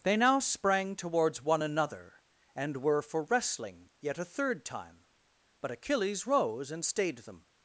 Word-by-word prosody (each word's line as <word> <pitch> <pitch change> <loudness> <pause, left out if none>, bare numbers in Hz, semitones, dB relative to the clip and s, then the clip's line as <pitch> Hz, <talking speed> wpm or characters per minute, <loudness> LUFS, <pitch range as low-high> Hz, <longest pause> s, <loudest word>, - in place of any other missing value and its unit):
They 195 +3 +4
now 255 +4 +7
sprang 195 -6 +2
towards 165 -7 0
one 160 +1 +3
another 150 - -3 0.3
and 135 0 -4
were 150 0 +3
for 155 +2 -3
wrestling 190 - -1
yet 145 +1 -4
a 175 - -4
third 255 +7 -2
time, - - -11 0.6
but - - -5
Achilles 205 -7 -1
rose 260 - +1
and 160 +1 -7
stayed 165 - 0
them. 100 -8 -18
165 Hz, 155 wpm, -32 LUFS, 150-205 Hz, 0.6 s, now